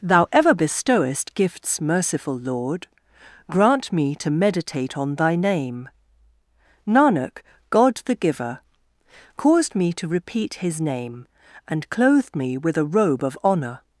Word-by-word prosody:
Thou 175 -2 +5
ever 320 +1 +6
bestowest 155 - 0
gifts, 190 -3 -1
merciful 160 -3 -1
Lord, 130 +5 -6 0.6
grant 220 +7 +3
me 145 -4 0
to 150 - -4
meditate 160 -6 -1
on 140 +1 -3
Thy 160 +2 +1
name.' 140 -10 -2 1.0
Nanak, 275 +7 +3 0.3
God 235 +2 +4
the 250 - 0
Giver 130 - -3 0.8
caused 315 0 +3
me 175 -3 0
to 175 - -7
repeat 180 +7 -4
His 170 -3 -4
name 120 -5 -6 0.4
and 155 -1 -5
clothed 260 -1 +3
me 130 -3 -3
with 165 +4 -2
a 155 - +2
robe 150 - +1
of 135 - -4
honour. 150 -11 0
165 Hz, 135 wpm, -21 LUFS, 140-205 Hz, 1.0 s, ever